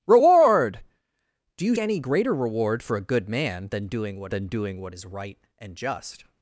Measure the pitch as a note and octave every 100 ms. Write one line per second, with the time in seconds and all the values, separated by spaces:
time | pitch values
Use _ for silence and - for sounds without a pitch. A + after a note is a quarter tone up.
0 | - A#3+ D#4 F4+ D4 G3+ A#2 F2+ - _
1 | _ _ _ _ _ - G3 A#3 G#3+ G3+
2 | B2+ D3+ B3 D#3+ A#2+ A2 G#2+ A#2 - G#2+
3 | G2 B2 G2 A#2 D3+ F2+ F#2+ G#2 G2+ A#2
4 | G#2+ G2 F#2+ G2+ G2 A2+ G#2 F#2+ F#2 F2+
5 | F#2 G2 G2+ - _ _ G#2 E2+ A#2+ A#2+
6 | - - _ _